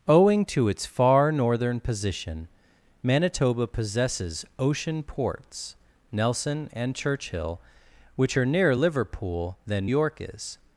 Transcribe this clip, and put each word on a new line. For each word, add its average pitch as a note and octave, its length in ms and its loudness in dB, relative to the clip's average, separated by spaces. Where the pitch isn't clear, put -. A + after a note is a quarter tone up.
Owing G3 380 6
to B2+ 220 2
its G2 200 -2
far C3+ 440 4
northern A#2+ 480 0
position, F#2+ 680 -4
Manitoba B2+ 640 2
possesses G#2+ 760 -4
ocean D3+ 460 -2
ports, - 720 -8
Nelson B2 640 -2
and B2+ 220 -4
Churchill, F2 680 -4
which C3 200 0
are B2+ 100 2
nearer D3+ 300 2
Liverpool G2 920 -2
than G2+ 240 -2
York D3 300 0
is. - 380 -14